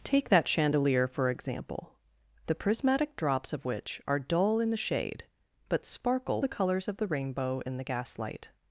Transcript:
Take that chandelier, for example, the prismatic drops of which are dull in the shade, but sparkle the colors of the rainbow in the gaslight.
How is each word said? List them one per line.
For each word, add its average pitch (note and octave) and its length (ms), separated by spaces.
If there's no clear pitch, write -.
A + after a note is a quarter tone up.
Take - 280
that F3 180
chandelier, C#3+ 580
for C3 240
example, - 680
the - 80
prismatic C4 600
drops C3+ 360
of C#3 120
which A2+ 440
are C#3+ 100
dull F3+ 400
in A3+ 120
the A3+ 60
shade, - 480
but - 180
sparkle A#3+ 560
the C4 100
colors F#3 400
of G3 100
the G#3 80
rainbow C3+ 540
in C3 160
the C3 80
gaslight. B2 640